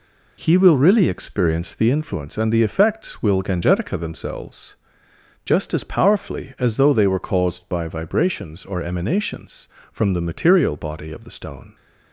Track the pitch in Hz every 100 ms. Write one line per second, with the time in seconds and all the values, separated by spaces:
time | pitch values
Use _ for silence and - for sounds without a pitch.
0 | _ _ _ _ - 180 185 139 151 226
1 | 131 90 - - 87 80 85 - 113 147
2 | 151 90 73 - 110 113 110 - 214 -
3 | - - 104 95 95 90 113 202 - 85
4 | 82 82 80 60 - - - - _ _
5 | _ _ _ _ - 170 - 143 - -
6 | 175 208 - 73 73 - 123 110 143 117
7 | 101 92 - 95 90 - _ 87 82 80
8 | 82 101 180 - 82 80 - 92 80 90
9 | 92 190 - - - - - - - -
10 | 101 90 85 - 165 190 104 76 80 76
11 | 78 76 - - 82 67 - _ _ _
12 | _